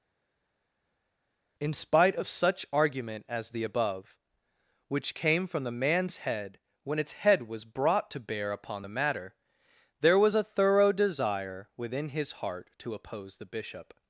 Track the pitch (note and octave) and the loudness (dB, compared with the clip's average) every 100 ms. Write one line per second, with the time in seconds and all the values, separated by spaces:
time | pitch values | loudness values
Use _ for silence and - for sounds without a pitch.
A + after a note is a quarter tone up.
0 | _ _ _ _ _ _ _ _ _ _ | _ _ _ _ _ _ _ _ _ _
1 | _ _ _ _ _ _ D3 D3+ - D#3 | _ _ _ _ _ _ -4 -4 2 6
2 | F#3 F#3 - - F3 F#3+ - C#3+ D#3 C3 | 6 2 -4 0 0 0 -2 2 2 0
3 | A#2 A2 - A#2+ A2 A#2 A2 A#2+ A2 F#2+ | -8 -8 -6 -6 -4 -4 -2 0 0 -2
4 | - _ _ _ _ _ _ _ _ C#3 | -12 _ _ _ _ _ _ _ _ -2
5 | - - D#3+ E3 F#3 D#3 B2+ A#2+ C3+ F3 | -2 -2 0 0 -2 -4 -4 -2 0 0
6 | F#3 - C#3 A2 G2+ G2 _ _ C#3 D3+ | -2 -4 -4 -4 -6 -14 _ _ -6 -4
7 | D3+ - G#3 F#3 A2+ A2+ A2 C3 C#3+ G3 | -4 2 4 4 2 -10 -8 0 2 2
8 | - C#3+ G#2+ G#2+ G2+ G2+ - G#2 G2 A2 | -2 -12 -6 -4 -4 -6 -8 -10 -8 -4
9 | D3 A2+ F#2+ _ _ _ _ _ _ _ | -2 -4 -10 _ _ _ _ _ _ _
10 | D#3+ F#3+ G#3+ G#3 G3+ - G3 G3 G3+ F#3+ | 6 6 6 4 0 2 4 6 6 4
11 | G3+ D3 A2+ G2 F#2+ F#2+ G2 - A#2 C3 | 0 2 -2 0 -4 -10 -14 -10 -6 -6
12 | D3+ C#3 C#3+ - G#2 F2+ - _ A#2+ G#2+ | -6 -4 -6 -4 -6 -6 -12 _ -8 -8
13 | - G#2+ G2 - G2 A2+ G#2 F#2 E2 - | -10 -12 -12 -16 -10 -8 -8 -12 -16 -20